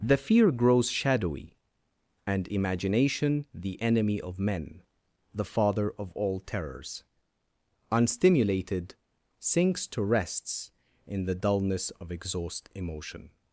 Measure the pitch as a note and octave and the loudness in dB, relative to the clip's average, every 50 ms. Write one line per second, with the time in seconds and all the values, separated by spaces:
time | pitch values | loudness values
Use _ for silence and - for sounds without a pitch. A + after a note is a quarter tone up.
0 | G#2+ A#2+ C#3 C#3 - - G#3+ A#3 A3+ F#3 C3 A2 A#2+ B2 B2 B2 A#2 - - - | 4 4 2 2 4 4 6 6 6 6 4 4 4 6 6 6 4 2 -2 -2
1 | - C#3 C3 A#2 G2+ E2+ D2 C#2 C#2+ - _ _ _ _ _ _ _ _ _ _ | 0 0 0 2 0 -2 -4 -6 -10 -16 _ _ _ _ _ _ _ _ _ _
2 | _ _ _ _ _ G2+ G2 F#2+ F2+ - G2+ G2 F#2+ F#2+ F#2 F2 F#2+ F#2+ G2+ A#2 | _ _ _ _ _ -2 -2 -2 -2 -2 0 0 0 0 -2 -2 -2 0 2 2
3 | C3+ C#3 - - D3 C#3+ D3 D3 D3 _ - F#2 F2+ G2 F2+ - A2+ A#2 A#2 A2+ | 2 2 0 0 0 0 0 -2 -4 _ -12 -6 -6 -6 -4 -2 0 2 2 4
4 | G#2+ G#2 G#2 - - F#2 F#2 F#2+ G2 G#2+ G2+ F2 D2+ C#2+ D#2+ F2+ _ _ _ _ | 4 2 0 -2 -4 -8 -4 -2 -2 0 0 -2 -6 -8 -12 -18 _ _ _ _
5 | _ _ _ _ _ _ - G#2 G2+ - - A#2 G#2+ G#2 G2 G#2+ G#2 G#2 - - | _ _ _ _ _ _ -6 -6 -6 -2 0 2 2 2 2 0 -2 -2 -4 -6
6 | G#2 F#2 - - G#2 G2 F#2+ F#2+ - - - G2+ E2 C#2+ C2 C2 C2 - - - | -10 -10 -6 -4 -2 -2 -2 -4 -6 -6 -6 -6 -6 -6 -10 -12 -12 -12 -14 -14
7 | _ _ _ _ _ _ _ _ _ _ _ _ _ _ _ _ _ _ A2+ A#2 | _ _ _ _ _ _ _ _ _ _ _ _ _ _ _ _ _ _ 2 2
8 | A#2+ A#2 - - - F#3 F#3 C#3+ A2+ G2+ G2 F#2+ F#2 - G2 F#2 F2+ - - _ | 4 2 2 4 4 6 6 6 4 2 2 0 -2 -4 -4 -6 -6 -8 -16 _
9 | _ _ _ _ _ _ _ _ - - - E3+ F3+ F#3 F3+ - - - - - | _ _ _ _ _ _ _ _ -6 0 0 2 2 2 0 -2 -8 -6 -4 -4
10 | G2+ G2+ A#2 A2 F2+ - - - _ - - - - - _ _ _ _ _ _ | 0 2 2 0 0 -2 -8 -10 _ -8 -8 -8 -10 -14 _ _ _ _ _ _
11 | _ - G2+ G2 F#2 F#2 F#2 F2+ G2+ G2+ G2+ G2 G2 G2 F#2+ F#2 - - - _ | _ -6 -4 -4 -2 -2 -2 0 0 0 2 2 2 0 0 -2 -4 -6 -8 _
12 | F#2+ E2+ F2 E2+ - - - F#2 E2+ E2+ - - _ - _ G2+ F2+ E2 D#2+ D2+ | -10 -8 -8 -8 -6 -6 -4 -4 -4 -4 -8 -10 _ -12 _ -8 -6 -6 -6 -8
13 | D2 - - - - D#2 _ _ _ _ | -10 -12 -14 -14 -16 -18 _ _ _ _